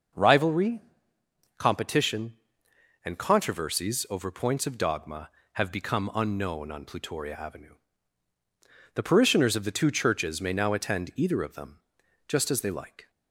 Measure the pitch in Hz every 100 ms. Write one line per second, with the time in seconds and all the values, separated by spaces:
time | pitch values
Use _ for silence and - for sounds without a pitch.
0 | _ - 101 139 160 160 208 233 _ _
1 | _ _ _ _ _ _ 123 104 110 151
2 | - 107 113 - _ _ _ _ _ _
3 | 85 87 - 208 - 85 78 - 92 127
4 | - 95 95 - 123 135 147 117 87 76
5 | 76 78 76 _ _ - 98 98 - 113
6 | 101 110 107 98 95 80 76 76 69 85
7 | - 80 73 73 78 73 76 - _ _
8 | _ _ _ _ _ _ _ - - -
9 | - 180 254 196 123 107 101 - 156 -
10 | 123 107 82 78 92 92 104 104 - 98
11 | 90 - 180 131 73 - 69 73 _ _
12 | _ _ - 147 - 131 101 80 - -
13 | - _ _